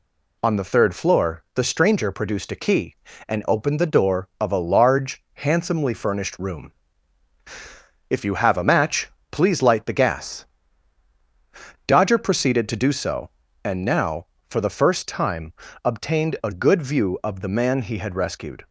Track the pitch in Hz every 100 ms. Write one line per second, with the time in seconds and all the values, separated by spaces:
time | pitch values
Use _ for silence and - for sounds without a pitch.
0 | _ _ _ _ 117 104 95 127 107 87
1 | 165 160 85 82 _ - 123 - 175 208
2 | 104 - 104 101 - 95 - 180 87 _
3 | - - - 107 - 110 143 147 165 147
4 | 95 92 95 _ 101 95 85 98 123 135
5 | 135 - _ - 135 170 170 165 139 110
6 | 107 101 98 - 95 80 65 _ _ _
7 | _ _ _ _ - - - - _ _
8 | _ 131 101 92 117 92 92 165 135 -
9 | - _ _ - 190 165 127 113 - 107
10 | 127 69 - - - _ _ _ _ _
11 | _ _ _ _ _ - - _ - 139
12 | 185 233 220 180 131 120 107 107 135 139
13 | 92 65 - _ _ _ 104 92 98 160
14 | 92 80 - _ _ 120 98 - 151 180
15 | - - 135 85 80 - - - 123 117
16 | - 160 160 147 107 90 127 185 131 147
17 | 98 90 107 98 95 107 123 135 101 107
18 | 101 92 90 - 76 64 -